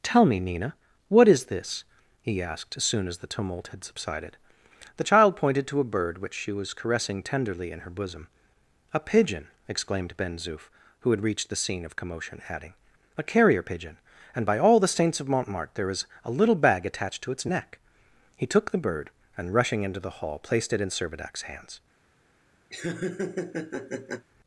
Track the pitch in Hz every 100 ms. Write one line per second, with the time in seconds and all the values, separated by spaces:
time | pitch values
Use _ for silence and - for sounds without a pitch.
0 | - 240 190 95 92 85 113 - _ _
1 | _ 214 226 143 - 90 - - - _
2 | _ _ - 98 87 80 - - - 110
3 | 92 85 - - 95 90 - 95 - -
4 | - 78 82 - _ _ _ _ - -
5 | 160 208 214 - 143 135 131 143 127 101
6 | 85 85 95 - - 101 95 - 113 117
7 | - 98 - 139 117 87 87 82 90 87
8 | 98 85 80 _ _ _ _ _ _ 156
9 | - 220 208 85 71 _ - 101 - 98
10 | 90 85 92 82 85 76 - _ _ _
11 | 127 107 110 104 - 101 - 92 82 -
12 | 90 82 - - - 80 80 _ _ _
13 | _ - - 226 220 101 - 87 82 76
14 | _ - - - 104 107 190 233 185 -
15 | 170 - 135 135 117 95 76 - 95 95
16 | - - - 127 233 196 139 92 95 -
17 | 95 - - 131 - 180 - - _ _
18 | _ _ _ _ 139 208 214 190 117 78
19 | 73 _ _ - 87 110 123 110 98 92
20 | 92 - 80 76 - 117 - 107 98 -
21 | 85 80 78 - - - - - _ _
22 | _ _ _ _ _ _ _ - 170 170
23 | 180 - 185 - 175 165 - 139 - -
24 | - 123 _ _